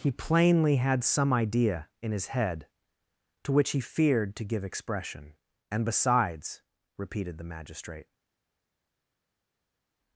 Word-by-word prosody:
He 145 Hz, -, +1 dB
plainly 165 Hz, +1 st, +4 dB
had 130 Hz, 0 st, +1 dB
some 140 Hz, +1 st, +3 dB
idea 110 Hz, -8 st, 0 dB
in 110 Hz, -1 st, -5 dB
his 100 Hz, +1 st, -4 dB
head 95 Hz, -, -2 dB, 0.8 s
to -, -, -3 dB
which 145 Hz, 0 st, +4 dB
he 140 Hz, -, -1 dB
feared 120 Hz, -7 st, 0 dB
to 110 Hz, -2 st, -8 dB
give 110 Hz, -4 st, -2 dB
expression. 75 Hz, -5 st, -8 dB, 0.3 s
"And 110 Hz, +2 st, -2 dB
besides?" 115 Hz, -, +1 dB, 0.3 s
repeated 100 Hz, -4 st, -7 dB
the 85 Hz, -, -13 dB
magistrate. 80 Hz, -2 st, -12 dB
115 Hz, 120 wpm, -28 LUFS, 95-135 Hz, 0.8 s, plainly